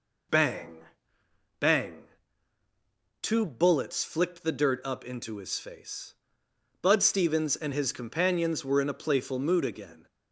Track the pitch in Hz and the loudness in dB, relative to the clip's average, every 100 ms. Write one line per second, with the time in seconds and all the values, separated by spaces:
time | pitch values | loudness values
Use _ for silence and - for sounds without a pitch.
0 | _ _ _ 156 147 95 - - - _ | _ _ _ 4 4 0 -10 -16 -20 _
1 | _ _ _ _ _ _ 151 151 101 80 | _ _ _ _ _ _ 2 2 0 -12
2 | - _ _ _ _ _ _ _ _ _ | -20 _ _ _ _ _ _ _ _ _
3 | _ _ - 226 190 120 180 151 107 - | _ _ 0 0 0 4 4 4 0 -6
4 | - 160 175 - 160 143 143 127 135 120 | -6 -2 -2 0 -4 2 2 2 -4 -6
5 | 120 123 117 104 92 - 101 82 - - | -6 -8 -8 -8 -6 -8 -8 -14 -14 -14
6 | - _ _ _ _ _ _ _ 185 208 | -14 _ _ _ _ _ _ _ 2 4
7 | - 196 170 156 156 - 151 135 135 - | 4 2 0 0 0 -2 -2 -2 -2 -4
8 | 120 160 185 175 165 156 135 139 143 139 | -6 0 0 0 -2 -2 0 2 2 -4
9 | - 139 - 131 143 180 131 104 92 80 | 0 0 0 -2 2 2 0 -6 -14 -16
10 | 82 _ _ | _ _ _